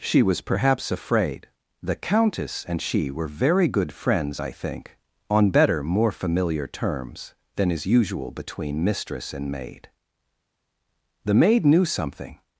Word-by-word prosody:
"She - - +4
was - - +1
perhaps 135 -1 +1
afraid. - - -1 0.4
The - - -2
Countess 215 +1 0
and 85 -1 -3
she 70 - -1
were 80 +3 -4
very 155 - +2
good - - -1
friends, 80 - -1
I - - -5
think. - - -9 0.3
On 105 -1 +4
better, 75 - +4
more 100 +7 +1
familiar 85 -5 -2
terms, 65 -2 -6 0.2
than 100 -2 +2
is 80 -4 -3
usual 115 +1 +1
between 75 +2 -5
mistress 105 0 -3
and 70 0 -6
maid." 65 -3 -10 1.4
"The 105 - +1
maid 190 - +5
knew 160 +5 +7
something?" 75 - -4
90 Hz, 145 wpm, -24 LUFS, -, 1.4 s, knew